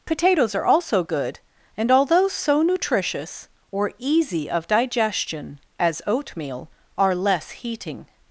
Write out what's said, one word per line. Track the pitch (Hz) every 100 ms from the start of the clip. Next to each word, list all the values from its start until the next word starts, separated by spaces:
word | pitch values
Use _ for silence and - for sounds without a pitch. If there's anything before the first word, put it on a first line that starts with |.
Potatoes | - 311 359 339 220
are | 190
also | - 311 - 196
good, | 170 156 127 - _ _ _ -
and | 233
although | 254 277 339 392
so | - - 294
nutritious, | 330 359 - 226 180 147 160 - - _ _
or | 196 202 -
easy | 254 311 285 175 139
of | 160 160
digestion, | 214 247 240 220 - - 156 147 147 _ -
as | 170 156 -
oatmeal, | 254 294 - 143 127 160 _ _ -
are | 190
less | 180 196 175 -
heating. | - 240 226 170 123 135 _ _